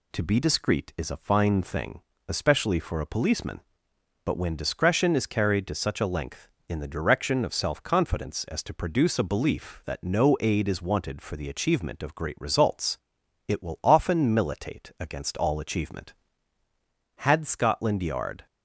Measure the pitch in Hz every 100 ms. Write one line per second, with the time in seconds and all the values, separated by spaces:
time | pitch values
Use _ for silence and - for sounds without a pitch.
0 | _ - 82 110 156 - - 76 - -
1 | 82 69 - 101 104 98 87 87 55 57
2 | _ _ - - - 143 113 82 - 82
3 | 76 107 165 240 - 50 _ _ _ _
4 | _ _ - - 90 78 80 - 165 170
5 | 180 151 - - 104 101 98 - 107 -
6 | 101 90 64 - - _ - 82 73 76
7 | 85 131 - 131 104 - 82 76 - 180
8 | 175 - - - - - - - 87 78
9 | 160 - 95 101 147 90 - - - -
10 | 90 98 139 143 110 104 101 87 85 101
11 | - 71 - 78 71 - - 156 78 -
12 | 73 - 80 - 71 - - - - -
13 | _ _ _ _ - 104 85 - - 151
14 | - 170 131 110 80 67 - - - _
15 | 85 71 69 - 85 76 76 92 76 -
16 | - _ _ _ _ _ _ _ _ _
17 | _ _ 135 156 156 - 117 - 110 101
18 | 85 64 50 52 - _